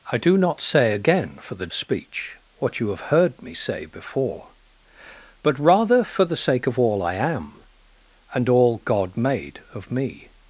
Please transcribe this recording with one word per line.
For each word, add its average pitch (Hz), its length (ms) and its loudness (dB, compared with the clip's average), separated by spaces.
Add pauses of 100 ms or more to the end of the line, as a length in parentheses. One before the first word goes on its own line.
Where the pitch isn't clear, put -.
I 131 80 -2
do 175 200 2
not 180 220 0
say 120 340 2
again 104 480 0
for - 140 -12
the 90 180 -8
speech - 640 -8 (220)
what - 200 -4
you 107 120 -2
have - 180 -8
heard 160 340 2
me 123 100 -16
say - 320 -6
before, - 680 -6 (920)
But 139 160 0
rather 208 460 6
for - 200 0
the 165 120 -2
sake 127 280 0
of 123 140 0
all 104 240 2
I 87 120 -2
am, 110 500 -4 (680)
And 123 160 0
all 123 280 4
God 98 400 -2
made 113 460 -4 (100)
of 104 180 -12
me. 127 380 -6 (220)